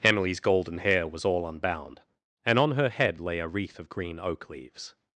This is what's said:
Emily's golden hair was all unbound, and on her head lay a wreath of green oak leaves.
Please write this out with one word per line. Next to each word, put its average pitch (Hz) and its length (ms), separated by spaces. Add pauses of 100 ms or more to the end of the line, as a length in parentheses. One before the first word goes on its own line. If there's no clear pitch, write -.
Emily's 95 360
golden 90 400
hair 92 280
was 78 160
all 90 240
unbound, 80 540 (420)
and 117 140
on 147 140
her 135 180
head 110 320
lay 85 200
a 82 80
wreath 92 320
of 82 100
green 85 300
oak 87 300
leaves. - 460 (220)